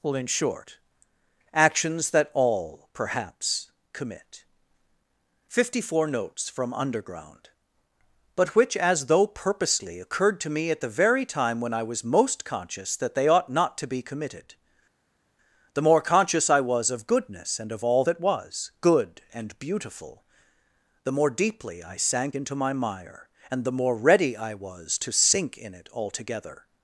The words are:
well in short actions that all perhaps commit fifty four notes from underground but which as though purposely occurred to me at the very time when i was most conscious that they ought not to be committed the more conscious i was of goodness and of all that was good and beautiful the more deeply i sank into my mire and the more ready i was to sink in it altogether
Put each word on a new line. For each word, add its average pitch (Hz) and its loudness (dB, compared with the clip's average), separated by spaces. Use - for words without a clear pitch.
well 143 -2
in 131 -4
short - -4
actions 160 2
that 151 2
all 104 0
perhaps - -6
commit - -12
fifty 240 0
four 160 0
notes 117 -6
from 123 -6
underground 95 -6
but 180 2
which 233 6
as 180 0
though 175 4
purposely 101 -4
occurred 185 0
to 160 -6
me 156 -2
at 151 -2
the 127 -6
very 220 2
time 117 -2
when 117 -4
i 113 -2
was 113 -6
most 190 2
conscious 95 -8
that - -6
they 135 2
ought 160 4
not 160 -2
to 147 -8
be 127 -6
committed 139 -12
the 143 -2
more 156 8
conscious 170 4
i 143 6
was 123 0
of 120 -6
goodness 104 -2
and 110 -8
of 107 -8
all 123 4
that 170 0
was 170 -4
good 151 2
and 110 -10
beautiful 139 -8
the 131 -2
more 143 2
deeply 117 -4
i 92 -14
sank 135 -2
into 139 -6
my 135 0
mire 107 -6
and 127 -4
the 127 -2
more 127 0
ready 139 4
i 110 -8
was 92 -8
to - -6
sink - 2
in 104 -14
it 87 -20
altogether 107 -8